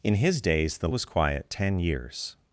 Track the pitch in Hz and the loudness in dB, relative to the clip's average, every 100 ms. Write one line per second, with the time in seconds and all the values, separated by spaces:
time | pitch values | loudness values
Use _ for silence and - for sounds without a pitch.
0 | 110 104 156 165 92 78 78 - 85 123 | 2 2 2 2 2 2 2 0 -2 -2
1 | - 87 73 71 - - 98 95 85 69 | -2 0 0 0 -6 -4 -2 0 0 -2
2 | 60 - - - _ | -6 -12 -14 -14 _